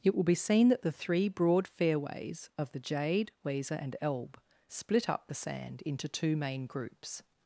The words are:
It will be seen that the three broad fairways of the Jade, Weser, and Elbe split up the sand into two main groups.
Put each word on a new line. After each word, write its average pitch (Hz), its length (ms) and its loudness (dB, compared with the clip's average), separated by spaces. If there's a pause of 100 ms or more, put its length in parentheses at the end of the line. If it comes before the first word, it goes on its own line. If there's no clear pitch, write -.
It 190 120 4
will 190 80 4
be 170 120 4
seen 220 340 6
that 254 120 4
the 165 100 0
three 185 380 0
broad 180 380 4
fairways - 880 -2
of 147 140 -4
the 139 80 -8
Jade, 156 520 -2 (140)
Weser, 139 340 -4
and 131 220 -6
Elbe 135 380 -4 (280)
split - 420 -2
up - 180 -4
the 147 60 -10
sand 131 500 -8
into 147 240 -4
two 156 300 -2
main 135 300 -4
groups. - 560 -10 (220)